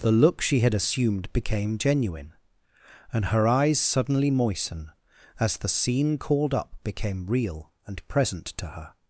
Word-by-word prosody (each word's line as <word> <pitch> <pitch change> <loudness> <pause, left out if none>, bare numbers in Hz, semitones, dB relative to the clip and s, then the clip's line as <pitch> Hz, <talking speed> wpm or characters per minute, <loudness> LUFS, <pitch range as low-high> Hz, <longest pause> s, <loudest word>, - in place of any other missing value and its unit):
The 115 - +2
look 135 +10 +5
she 135 -5 +3
had 120 -1 +4
assumed 105 -1 0
became 110 -3 -2
genuine, 105 - -1 0.8
and 110 -3 0
her 110 +3 +2
eyes 140 +5 +4
suddenly 135 +2 +2
moisten 90 - -2 0.5
as - - 0
the - - -6
scene 140 +5 +2
called 145 -1 0
up - - -3
became 100 -3 -6
real 95 -9 -3 0.2
and 95 -6 -11
present 110 -12 -1
to - - -8
her. - - -14
115 Hz, 150 wpm, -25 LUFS, 100-135 Hz, 0.8 s, look